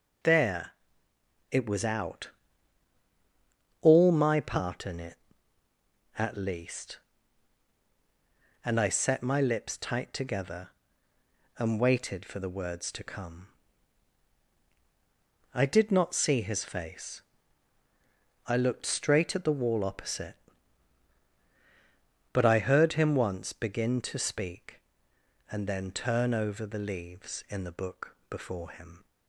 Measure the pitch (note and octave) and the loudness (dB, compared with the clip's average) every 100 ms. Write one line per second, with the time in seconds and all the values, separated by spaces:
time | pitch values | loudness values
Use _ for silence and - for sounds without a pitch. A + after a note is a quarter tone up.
0 | _ _ - D#3+ A#2 F2 E2+ _ _ _ | _ _ 4 4 4 0 -8 _ _ _
1 | _ _ _ _ _ C3 A2+ G2+ A2 A2 | _ _ _ _ _ -2 0 -2 -2 -2
2 | F2 - - _ _ _ _ _ _ _ | -4 -8 -18 _ _ _ _ _ _ _
3 | _ _ _ _ _ _ _ _ D#3+ D#3+ | _ _ _ _ _ _ _ _ 8 10
4 | F3+ D#3+ D3+ D3+ C#3+ - F2+ F2+ G2 E2+ | 8 6 4 2 0 -2 -2 -6 -8 -8
5 | E2+ - _ _ _ _ _ _ _ _ | -10 -14 _ _ _ _ _ _ _ _
6 | _ - A2 G2+ G2 F2 E2 - - - | _ -4 -4 -2 -4 -4 -8 -14 -14 -18
7 | _ _ _ _ _ _ _ _ _ _ | _ _ _ _ _ _ _ _ _ _
8 | _ _ _ _ _ _ A#2+ A2+ G2+ - | _ _ _ _ _ _ 0 2 2 2
9 | - C3 B2+ C#3 C3+ A2+ - - - B2 | 0 0 0 2 2 0 -4 -10 -4 -4
10 | - - C3 G2+ F#2 F2 F#2 _ _ _ | -4 -8 -4 -4 -4 -10 -12 _ _ _
11 | _ _ _ _ _ - A#2 G#2+ B2 B2+ | _ _ _ _ _ -4 -2 2 4 2
12 | - F#2 - G2 F#2 F#2 F2 F2 - - | 0 -10 -8 -6 -6 -4 -6 -6 -8 -10
13 | - - F2 E2 F#2 _ _ _ _ _ | -10 -10 -10 -12 -18 _ _ _ _ _
14 | _ _ _ _ _ _ _ _ _ _ | _ _ _ _ _ _ _ _ _ _
15 | _ _ _ _ _ B2 C#3 A3 G#3+ F#3 | _ _ _ _ _ 0 4 4 6 4
16 | F#3 - - C3 G2+ G2+ - F#2 D#2+ - | 2 0 2 2 0 -4 -4 -8 -8 -12
17 | - - _ _ _ _ _ _ _ _ | -14 -16 _ _ _ _ _ _ _ _
18 | _ _ _ _ - B2 B2+ - - - | _ _ _ _ 0 2 2 0 -6 -4
19 | - D3 E3+ F#3 D#3 D3 A#2+ A2+ G2 - | 4 4 4 -2 -2 0 0 0 -2 -4
20 | - - F2 - _ _ _ _ _ _ | -10 -8 -10 -14 _ _ _ _ _ _
21 | _ _ _ _ _ _ _ _ _ _ | _ _ _ _ _ _ _ _ _ _
22 | _ _ _ B2+ A#2 A2+ G#2+ C#3 D#3+ D#3 | _ _ _ 2 4 4 4 4 4 4
23 | D3+ C#3+ A2 F#2 - - A2 A2 A2+ B2+ | 2 4 2 -2 -10 -6 -4 -2 0 -2
24 | - B2+ - - F#2 F2+ - - _ _ | -2 -6 -6 -4 -6 -8 -20 -20 _ _
25 | _ _ _ _ _ G#2+ G2+ F#2+ F#2+ - | _ _ _ _ _ -6 -2 -2 -4 -6
26 | B2+ A#2+ B2 A#2 G#2+ G2+ G#2+ G#2+ G2+ F#2 | -2 0 2 0 -2 -4 -8 -6 -4 -6
27 | F2 F2+ - - - G2 F2+ E2 F#2+ - | -8 -14 -12 -14 -8 -6 -6 -6 -8 -8
28 | - _ _ G2 - F2+ E2 - E2+ F2 | -16 _ _ -12 -8 -8 -8 -14 -18 -20
29 | _ _ | _ _